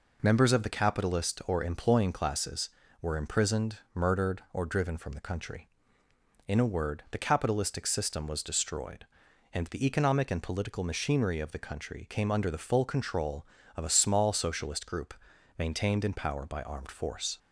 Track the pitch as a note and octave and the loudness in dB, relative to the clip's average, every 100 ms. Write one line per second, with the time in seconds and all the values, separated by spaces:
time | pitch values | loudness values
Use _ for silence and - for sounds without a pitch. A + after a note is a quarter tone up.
0 | _ _ G#2+ A2+ B2+ B2 G#2+ - G#2 G#2 | _ _ 4 8 6 6 2 2 2 2
1 | F#2 F2 - - - F2 E2+ E2+ - A#2 | 0 0 -2 -4 0 0 0 0 4 4
2 | F#2+ - D2+ C#2+ - - - _ _ _ | 4 0 -2 -2 -4 -6 -8 _ _ _
3 | E2+ D#2 D2+ - G#2 A2 A2 A2 _ F2+ | -4 -2 0 2 2 2 -2 -6 _ 0
4 | F2+ F#2+ F#2+ F#2 - F#2 E2+ G2 F2 D#2+ | 2 4 2 -2 -6 -4 -2 0 0 -4
5 | - D2+ - E2+ - - - _ _ _ | -8 -10 -6 -6 -6 -12 -16 _ _ _
6 | _ _ _ _ - G#2+ A#2+ F2+ D2+ D2 | _ _ _ _ 0 2 4 2 -2 -4
7 | - - - D3 A#2 G#2 G2 - - - | -8 -8 2 2 4 2 0 -4 -2 -2
8 | - D#2+ D2+ D2+ - - - D2+ B1+ - | -2 -4 -4 -6 -2 -2 -2 -4 -8 -12
9 | - _ _ _ _ F2+ E2+ - C3+ D3 | -20 _ _ _ _ -4 -4 0 0 2
10 | C#3+ C#3 C3+ F2+ - F#2 G#2+ - F2 D#2 | 4 2 2 -2 -2 -4 -2 -4 -4 -2
11 | - C#3+ G#2 D#2+ D2+ - - D2 - - | 0 2 2 0 -4 -6 -8 -10 -8 -12
12 | A2 - G#2 G#2 F#2+ D#2 - B2+ B2+ C#3 | -6 -2 0 2 0 -4 0 0 2 -2
13 | - F#2 D2+ C#2+ - - - - E2 - | -2 -2 -2 -4 -12 -20 -12 -8 2 2
14 | - G2+ G#2+ G2+ E2+ D#2+ C#2+ D2+ - E2+ | 4 4 4 2 -2 -2 -6 -8 -6 -6
15 | C#2 - - - _ - E2 D#2 G2+ G#2 | -6 -14 -20 -20 _ -4 -2 0 0 2
16 | G#2 - D#2 C#2+ C#2 D2 C2 C#2+ C2+ - | 0 -2 -4 -4 -6 -8 -6 -10 -10 -6
17 | D2 - - - _ | -6 -4 -8 -8 _